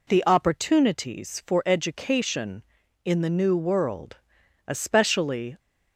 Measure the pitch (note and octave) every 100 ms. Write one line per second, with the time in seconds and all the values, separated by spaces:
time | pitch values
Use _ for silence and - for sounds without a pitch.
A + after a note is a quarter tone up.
0 | _ F#3 - F#3 F3+ D#3+ - D#4 C4 E3+
1 | C3 - - - - F3 - F#3 E3+ -
2 | - C4 - C#3+ G#2 F#2+ _ _ _ _
3 | F3 F3 E3 F3 F#3+ F3+ E3 G3 C#3+ F#2
4 | - - _ _ _ _ - C3+ - A3
5 | G#3+ - D3+ B2 A#2+ D3+ _ _ _